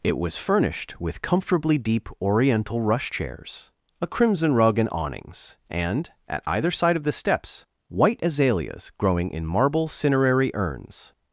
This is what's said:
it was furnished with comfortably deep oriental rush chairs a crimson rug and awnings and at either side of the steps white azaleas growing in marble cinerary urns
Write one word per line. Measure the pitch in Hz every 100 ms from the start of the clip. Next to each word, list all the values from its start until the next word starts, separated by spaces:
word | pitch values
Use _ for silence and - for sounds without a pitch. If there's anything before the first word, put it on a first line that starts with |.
it | - 71
was | 85
furnished | - - 202 101 - - -
with | 85 -
comfortably | - 185 - 175 156 156
deep | 113 113 - -
oriental | 98 107 135 110 107 117
rush | 110 120 -
chairs | - 69 - - - - _ _ _
a | 175
crimson | - 233 185 160
rug | 123 113 107
and | 110
awnings | 85 76 52 - - - - _
and | 85 85 113 170 _ _
at | - -
either | 95 160
side | - 170
of | 165
the | 147
steps | - - 156 - - _ _ _
white | 90 160 240
azaleas | 170 143 135 95 58 - - -
growing | 98 87 87
in | 82
marble | 80 92 139 160 160
cinerary | - 147 135 135 131 135
urns | - 90 64 - - - _ _